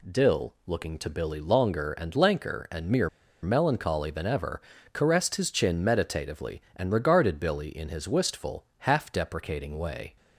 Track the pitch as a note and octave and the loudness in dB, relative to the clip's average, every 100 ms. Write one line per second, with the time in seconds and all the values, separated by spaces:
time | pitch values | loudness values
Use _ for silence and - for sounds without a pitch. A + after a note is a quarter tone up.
0 | - G#2+ C3+ D2+ B1 _ - E2 E2 D#2 | -2 4 4 4 -2 _ -6 -6 -4 -6
1 | D#2+ D2+ D#2+ D2+ D2+ B2 A#2 D#2+ D2 - | -6 -4 -4 -4 2 4 4 0 -4 -6
2 | E2 A#2+ F#3 F#3+ - - - D#2+ E2 B2+ | -4 2 2 2 -4 -8 -8 -6 0 2
3 | E2+ _ _ _ E2 B2+ E3+ A#2 - D#2 | 2 _ _ _ 0 2 2 2 0 0
4 | D2+ D2+ F2+ C3+ - - - - - - | -2 -4 -2 -2 -2 -8 -12 -20 -14 0
5 | D3 E3+ - - F3+ - G2+ E2+ G2 A2+ | 2 2 0 -2 -2 2 2 2 2 2
6 | F2 D#2+ C#2+ D#2 A1+ - _ - F#2+ A2 | 2 -2 -6 -8 -8 -10 _ -6 0 2
7 | C3+ F3+ A#2 D2+ E2 D2 D2 - D2+ D#2+ | 6 6 4 2 -2 -2 -6 -8 -8 -8
8 | F2+ D#3 F3+ - - - _ _ - D3+ | -2 0 0 -4 -8 -8 _ _ 2 2
9 | - - E2 E2 - D2+ D2+ D2+ E2 - | 0 -4 -4 -6 -6 -6 -6 -6 -6 -6
10 | G#2+ _ _ | -12 _ _